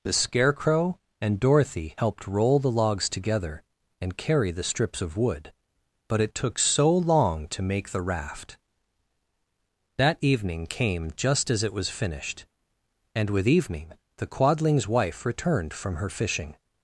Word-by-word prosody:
The - - -4
Scarecrow 155 +7 +2 0.2
and 105 -2 -1
Dorothy 130 - +3
helped - - -3
roll 110 +8 +3
the 135 -2 0
logs 110 -4 +1
together 95 -6 -4 0.4
and 90 0 -7
carry 150 - +1
the 90 +1 -7
strips - - -2
of 85 -1 -6
wood, 110 -10 -2 0.5
but 110 -1 +1
it 110 - -1
took 125 -6 -4
so 150 +2 +5
long 155 - +3
to 95 - -6
make 100 +1 -3
the 95 - -4
raft 90 -5 -7 1.4
that 155 +5 +4
evening 100 - 0
came 85 -5 -2
just 135 +1 +2
as 110 -4 +2
it 110 -3 -2
was 95 -4 -2
finished, 80 -11 -6 0.7
and 110 -2 -1
with 100 -2 0
evening 85 - +1 0.2
the - - -6
Quadling's 145 -3 +2
wife 115 -3 -1
returned 120 - -2
from - - -6
her - - -4
fishing. - - -4
110 Hz, 150 wpm, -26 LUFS, 90-140 Hz, 1.4 s, so